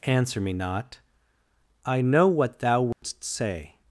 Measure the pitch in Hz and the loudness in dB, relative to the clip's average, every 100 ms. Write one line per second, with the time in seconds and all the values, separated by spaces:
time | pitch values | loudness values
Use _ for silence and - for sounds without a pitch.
0 | - 131 123 107 98 92 92 95 - - | 2 0 0 -2 -4 -4 -4 -6 -8 -20
1 | _ _ _ _ _ _ _ _ - 131 | _ _ _ _ _ _ _ _ -4 0
2 | 127 147 190 165 123 - 123 120 123 - | 2 4 4 4 0 0 0 2 0 -4
3 | - - - - 110 87 78 _ _ | -10 -12 -12 -6 -6 -6 -12 _ _